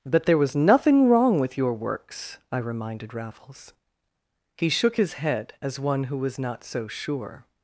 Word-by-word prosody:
"But 160 +4 +1
there 170 -1 +5
was 145 -1 0
nothing 270 - +6
wrong 235 - +5
with 130 0 -3
your 130 -3 0
works," 115 0 -8
I 130 - -3
reminded 110 -2 -7
Raffles; 115 +5 -13 0.8
he 165 -1 0
shook 235 +8 +2
his 210 -8 0
head 150 +1 -4
as 135 -1 -6
one 140 -1 -1
who 140 +1 -6
was 135 0 -5
not 120 -3 -6
so 115 -4 -7
sure. 140 +5 -8
135 Hz, 175 wpm, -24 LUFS, 125-165 Hz, 0.8 s, nothing